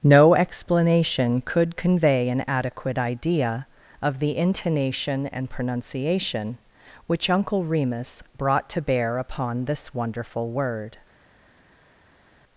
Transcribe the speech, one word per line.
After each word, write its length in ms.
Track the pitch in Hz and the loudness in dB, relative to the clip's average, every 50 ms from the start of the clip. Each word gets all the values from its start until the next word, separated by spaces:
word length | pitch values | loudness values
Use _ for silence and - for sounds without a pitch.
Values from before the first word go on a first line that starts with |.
| - | 8
No 300 | 143 143 143 151 160 175 | 10 10 10 10 8 8
explanation 1080 | - 180 - - - - - 175 170 170 170 165 170 165 - - - 127 120 120 127 | 6 4 0 -4 -12 -2 0 2 2 4 4 4 4 2 0 0 0 0 2 2 0
could 360 | - - - 170 170 165 170 | -2 0 0 0 0 0 -2
convey 520 | - - 175 180 175 160 151 135 127 123 123 | -2 0 2 2 4 4 4 2 2 0 0
an 140 | 123 131 - | -2 -2 -2
adequate 500 | - 135 131 123 127 - - - 131 123 | -2 -2 -2 -2 -4 -8 -6 -6 -4 -4
idea 680 | 127 123 120 123 120 - 160 175 156 127 113 113 123 139 _ _ _ - - - - | -2 -2 -4 -4 -4 -2 -2 0 0 0 0 -2 -4 -8 _ _ _ -20 -20 -14 -6
of 160 | - 147 135 | -4 -4 -2
the 180 | 131 147 147 143 | -2 -2 -2 0
intonation 920 | - 170 180 190 - - 175 156 143 135 131 127 - - - 139 135 139 | 0 0 0 0 -2 -2 -2 0 0 0 -2 -2 -4 -4 -4 -4 -4 -4
and 200 | 139 - 123 131 | -6 -6 -8 -8
pronunciation 1080 | 127 - - 127 123 123 123 - - - 131 131 156 180 190 - - - 113 107 107 123 - _ _ _ _ - - - - _ | -8 -6 -6 -4 -4 -4 -6 -8 -8 -8 -6 -2 -2 -2 -2 -2 -4 -4 -4 -6 -6 -10 -12 _ _ _ _ -20 -20 -20 -20 _
which 240 | - 170 170 - - | -4 -2 -2 0 0
Uncle 360 | 180 190 196 - 214 196 175 | 0 0 0 0 -2 -2 -2
Remus 580 | 156 160 160 139 127 120 117 127 - - - - - _ | 0 0 0 0 0 -2 -4 -6 -8 -8 -10 -12 -14 _
brought 320 | - 139 139 135 143 - - | -4 0 0 0 0 -2 -4
to 120 | - 175 | -6 -6
bear 380 | 147 - 131 123 117 113 120 127 | -2 0 0 0 0 -2 -2 -4
upon 460 | 127 - - - 131 120 117 123 127 | -6 -6 -6 -6 -4 -4 -4 -4 -4
this 300 | 131 147 143 - - - | -4 -4 -6 -8 -10 -6
wonderful 580 | 123 117 113 107 120 113 - - 120 117 117 | -6 -6 -4 -6 -8 -10 -8 -6 -6 -6 -4
word. 480 | 117 135 139 127 117 110 107 113 - - _ _ _ _ _ _ _ _ _ _ _ _ _ _ _ _ _ _ _ _ _ _ _ _ _ _ _ _ _ _ _ | -4 -4 -4 -4 -4 -6 -8 -10 -14 -20 _ _ _ _ _ _ _ _ _ _ _ _ _ _ _ _ _ _ _ _ _ _ _ _ _ _ _ _ _ _ _